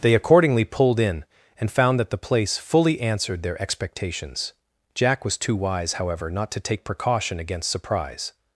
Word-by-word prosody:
They 115 -1 +6
accordingly 140 -2 +6
pulled 125 -2 +2
in, 95 -10 0 0.3
and 110 -2 -3
found 130 0 +4
that 115 - -1
the - - -3
place 110 -6 0
fully 160 0 +3
answered 100 -6 -2
their 90 0 -5
expectations. - - -5 0.4
Jack 130 +2 +2
was 100 - -1
too 115 - -1
wise, 95 -4 -2
however, 85 -2 -5
not 105 +4 -4
to - - -4
take 105 +1 -4
precaution 115 -7 -2
against 80 +1 -4
surprise. - - -4
110 Hz, 170 wpm, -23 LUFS, 95-125 Hz, 0.4 s, They